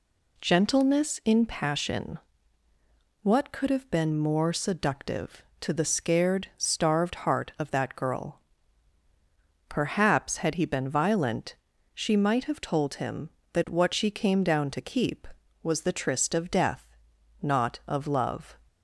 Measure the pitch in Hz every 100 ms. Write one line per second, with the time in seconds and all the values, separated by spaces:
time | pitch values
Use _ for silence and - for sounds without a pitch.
0 | _ _ _ _ - 175 208 269 269 285
1 | 302 - - 226 226 - 143 143 - -
2 | - 156 _ _ _ _ _ _ _ _
3 | _ _ 202 247 277 - 269 269 - 165
4 | 160 151 151 156 160 165 - 170 151 135
5 | - 98 - - _ _ - 151 156 -
6 | - 170 180 190 190 _ - - 160 156
7 | 175 - - 127 123 - 151 135 131 -
8 | 131 127 - - _ _ _ _ _ _
9 | _ _ _ _ _ _ _ - 143 -
10 | 208 147 - - 170 165 156 135 131 147
11 | 170 214 127 113 - - _ _ _ -
12 | - 208 202 240 277 294 - 160 143 -
13 | 123 110 147 _ _ 175 170 165 175 -
14 | 214 - 202 190 180 156 143 - - 262
15 | 196 - - - _ _ 165 160 180 -
16 | - 131 - 165 175 190 131 - - _
17 | _ _ _ _ 147 135 120 - - 143
18 | 151 139 120 113 - - _ _